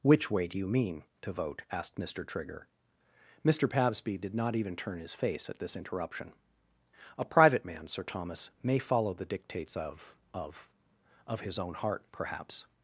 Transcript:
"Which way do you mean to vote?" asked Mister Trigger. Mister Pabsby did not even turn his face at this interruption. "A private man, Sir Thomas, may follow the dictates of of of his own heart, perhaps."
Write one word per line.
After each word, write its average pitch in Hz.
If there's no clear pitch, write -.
"Which 147
way 92
do 87
you 95
mean 98
to 104
vote?" 78
asked -
Mister 90
Trigger. -
Mister 151
Pabsby 117
did 95
not 113
even 98
turn 87
his 82
face 95
at -
this -
interruption. -
"A 131
private 156
man, 82
Sir -
Thomas, 87
may 131
follow 110
the 87
dictates 87
of 78
of 78
of 113
his 98
own 90
heart, -
perhaps." -